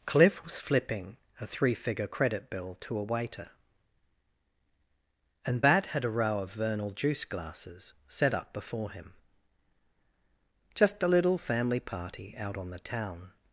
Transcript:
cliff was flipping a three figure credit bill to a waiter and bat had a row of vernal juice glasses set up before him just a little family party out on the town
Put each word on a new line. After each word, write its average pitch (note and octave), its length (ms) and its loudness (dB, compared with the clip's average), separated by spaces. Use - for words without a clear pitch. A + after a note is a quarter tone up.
cliff E3+ 380 6
was - 160 -8
flipping A2 580 -2
a A2+ 80 -8
three B2+ 260 0
figure G#2+ 340 -4
credit A2 420 -2
bill F#2 320 -8
to - 160 -6
a G#2 60 -2
waiter A2+ 480 -4
and B2 180 0
bat D#3+ 260 4
had C3 180 -2
a A#2+ 40 0
row A2 300 2
of F#2+ 140 -6
vernal G#2+ 380 -2
juice C#3+ 340 0
glasses F2 680 -10
set - 260 2
up - 180 -6
before G#2+ 380 -6
him F2+ 220 -14
just - 280 4
a F3 60 4
little F3+ 300 6
family B2 400 0
party F#2+ 580 -8
out G2+ 200 -6
on F2+ 140 -6
the F2+ 80 -10
town F#2 520 -6